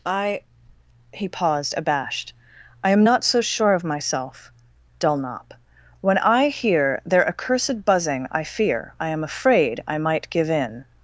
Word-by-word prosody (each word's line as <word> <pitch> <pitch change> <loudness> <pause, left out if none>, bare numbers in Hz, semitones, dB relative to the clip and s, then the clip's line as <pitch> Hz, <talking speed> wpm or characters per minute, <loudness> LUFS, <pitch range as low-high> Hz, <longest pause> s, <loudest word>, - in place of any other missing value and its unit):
I" 200 +2 -2 0.7
he 195 -2 -6
paused, 150 -6 -1
abashed 145 -5 -3 0.5
"I - - +3
am 200 +2 +6
not 235 +3 +5
so 240 -1 +4
sure 215 -3 +2
of 180 -2 -1
myself, 135 -4 -5 0.5
Dulnop, 135 - -2 0.5
when 195 0 +2
I 235 +8 +4
hear 165 - +1
Their 180 -2 +3
accursed 255 +1 -1
buzzing. 155 -10 +1
I 160 - -2
fear 215 +7 -2
I 160 - -4
am 155 0 -4
afraid 240 - +2
I 150 - -3
might 155 0 -2
give 165 -2 0
in!" 135 -5 -3
165 Hz, 145 wpm, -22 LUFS, 145-205 Hz, 0.7 s, am